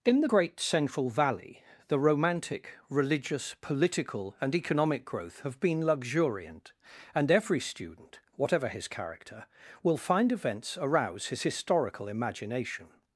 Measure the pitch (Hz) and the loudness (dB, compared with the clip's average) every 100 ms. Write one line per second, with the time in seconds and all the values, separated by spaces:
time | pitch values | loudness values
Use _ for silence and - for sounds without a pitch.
0 | 247 262 302 214 170 - - 165 143 - | 4 6 6 6 4 -2 0 2 2 0
1 | 127 113 143 104 - - - - _ 147 | 0 2 2 2 -6 -20 -20 -20 _ 4
2 | 151 147 165 175 - - - - _ 139 | 4 6 2 0 -4 -8 -10 -20 _ 0
3 | 139 151 - 139 - - - 139 175 175 | 2 0 0 -6 -6 -12 -4 2 2 2
4 | 127 110 98 - 135 170 - 147 156 135 | -4 -6 -8 -4 -2 -2 0 2 2 0
5 | - 113 85 - 139 127 180 160 160 151 | -6 -8 -8 -10 -10 -2 0 2 2 0
6 | 123 156 156 101 80 80 - _ - - | 0 0 0 -2 -10 -16 -20 _ -20 -20
7 | - 156 143 190 - 151 - - 85 80 | -6 -2 4 4 4 -2 -2 -10 -14 -14
8 | - - _ - 135 170 120 107 - - | -20 -20 _ -4 0 0 0 -6 -10 -8
9 | 87 82 - 110 - _ - - 175 151 | -8 -10 -16 -18 -20 _ -20 -4 -2 -2
10 | - 185 240 240 127 107 - 180 139 156 | 0 2 2 0 -4 -6 -10 -6 0 2
11 | 107 95 - 123 123 - - 175 117 - | 0 -6 -8 -4 -4 -4 0 0 0 -6
12 | 101 107 120 - 107 123 117 - 82 _ | -6 -4 -4 -6 -6 -6 -6 -10 -14 _
13 | _ | _